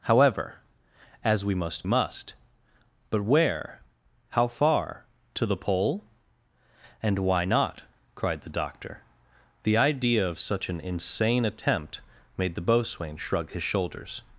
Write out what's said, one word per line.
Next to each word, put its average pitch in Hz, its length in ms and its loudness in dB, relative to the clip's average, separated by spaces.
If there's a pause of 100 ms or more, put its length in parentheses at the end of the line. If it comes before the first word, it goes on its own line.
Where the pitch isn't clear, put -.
However, 123 540 4 (680)
as 110 220 2
we 101 100 2
must 85 320 -2
must. 110 500 -2 (760)
But 104 120 0
where? 113 580 0 (500)
how 120 180 2
far? 143 580 0 (280)
To - 120 0
the 101 100 2
Pole?" 104 480 0 (960)
"And 101 180 2
why 92 240 2
not?" 104 380 0 (320)
cried 82 280 -2
the - 80 -14
doctor. - 520 -6 (600)
The 107 140 2
idea 120 520 2
of 85 100 -4
such - 300 -2
an 85 120 -4
insane 107 680 -2
attempt 101 560 -4 (360)
made 90 200 -2
the 87 40 -4
boatswain 90 560 0
shrug 82 340 -4
his 87 120 -6
shoulders. - 600 -4 (160)